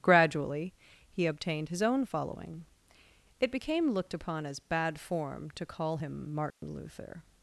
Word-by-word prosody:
Gradually 165 -1 +7 0.3
he 180 -4 +1
obtained 155 0 -2
his 175 +4 0
own 255 +4 +5
following. 160 -2 -5 0.7
It 255 - +4
became 305 +2 +2
looked 185 -2 -2
upon 160 -3 -4
as 140 -1 -6
bad 165 0 0
form 155 -3 -4
to 175 - -7
call 160 -1 -2
him 150 -1 -6
Martin 150 - -4
Luther. 70 - -12
160 Hz, 145 wpm, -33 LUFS, 150-180 Hz, 0.7 s, Gradually